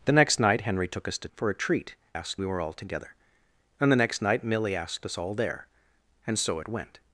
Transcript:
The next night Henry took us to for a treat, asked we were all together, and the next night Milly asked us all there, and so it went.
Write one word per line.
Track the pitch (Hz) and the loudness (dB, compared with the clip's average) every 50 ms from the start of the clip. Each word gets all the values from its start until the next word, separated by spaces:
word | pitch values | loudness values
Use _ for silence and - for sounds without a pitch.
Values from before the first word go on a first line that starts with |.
| - | 2
The | - | 6
next | 147 151 147 - - - | 6 6 6 6 4 4
night | 120 101 104 110 | 6 4 4 4
Henry | 101 120 95 95 90 | 0 -2 0 0 -2
took | 90 - 101 - | -2 -4 -6 -6
us | 92 - - | -6 -8 -8
to | - - _ | -10 -14 _
for | - 120 107 | -2 -2 -2
a | 98 | -2
treat, | - - - 175 113 - - - _ _ _ | -2 0 0 0 -2 -2 -8 -20 _ _ _
asked | _ 82 90 - - - | _ -10 -8 -8 -6 -4
we | 98 | -4
were | 95 95 90 | -2 -2 -2
all | 82 78 | -2 -4
together, | 80 - 104 92 85 76 - - - _ _ _ _ _ _ _ _ _ _ _ _ _ | -6 -10 -10 -6 -6 -8 -8 -10 -20 _ _ _ _ _ _ _ _ _ _ _ _ _
and | 139 139 | 4 6
the | 139 | 6
next | 123 117 110 - - | 6 4 2 0 -2
night | 110 101 110 - - | 2 2 2 0 0
Milly | 113 110 110 110 104 95 | -2 0 0 0 -2 -2
asked | 87 85 - - - - | -4 -4 -6 -10 -8 -8
us | 98 - - | -8 -6 -4
all | 85 92 104 | -6 -4 -2
there, | 107 117 85 71 - - _ _ _ _ _ _ _ _ _ _ _ _ | -2 -2 -2 -4 -8 -12 _ _ _ _ _ _ _ _ _ _ _ _
and | - 110 104 | -2 -2 0
so | - - 87 80 | 0 -2 -2 -4
it | 78 - | -4 -6
went. | 113 110 - - - - _ _ | -6 -8 -8 -10 -16 -20 _ _